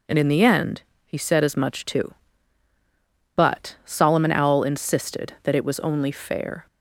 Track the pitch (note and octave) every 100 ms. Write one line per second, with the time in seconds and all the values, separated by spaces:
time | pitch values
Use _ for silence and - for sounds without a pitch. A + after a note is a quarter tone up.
0 | - D#3 C#3+ D3 A#3+ D#3+ - - _ _
1 | _ D3 - D#3+ D3 C#3+ C3+ - - C3
2 | - - _ _ _ _ _ _ _ _
3 | _ _ _ - D#3 - - - - -
4 | D#3 D#3+ D#3+ D#3+ C#3+ C#3+ C#3+ C#3+ - C#3+
5 | - - - - - C#3 C#3 C3+ D#3+ D3
6 | C#3 - - - - E3+ _ _